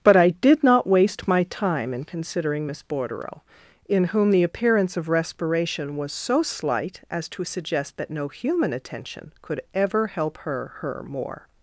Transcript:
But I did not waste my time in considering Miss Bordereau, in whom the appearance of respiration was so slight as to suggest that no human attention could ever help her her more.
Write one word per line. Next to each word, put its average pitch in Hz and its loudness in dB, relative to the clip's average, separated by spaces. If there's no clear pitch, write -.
But 202 8
I 175 8
did 277 4
not 247 6
waste 190 2
my 180 2
time 156 -2
in 127 -6
considering 156 -4
Miss 147 -8
Bordereau, 120 -8
in 185 4
whom 208 2
the 180 6
appearance 208 0
of 165 -4
respiration 165 -2
was 143 -6
so 269 0
slight 143 -4
as 165 -6
to - -8
suggest 156 -6
that - -8
no 147 -6
human 262 -2
attention - -12
could - -6
ever 202 0
help 156 -4
her 135 -6
her - -8
more. - -10